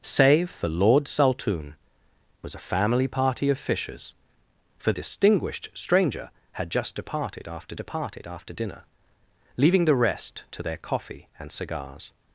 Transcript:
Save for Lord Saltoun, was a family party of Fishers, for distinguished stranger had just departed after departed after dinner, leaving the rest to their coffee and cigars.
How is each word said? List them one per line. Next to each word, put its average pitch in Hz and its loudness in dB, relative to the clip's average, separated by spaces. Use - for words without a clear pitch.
Save 147 4
for - -4
Lord 104 4
Saltoun, 95 0
was 80 -8
a - -10
family 113 2
party 135 0
of 139 2
Fishers, - -6
for - 0
distinguished 139 2
stranger 156 0
had 87 -4
just - -2
departed - -6
after 85 -10
departed - -8
after 87 -12
dinner, 90 -6
leaving 175 6
the 147 6
rest - 0
to - -10
their 82 -4
coffee - -6
and 78 -10
cigars. 69 -6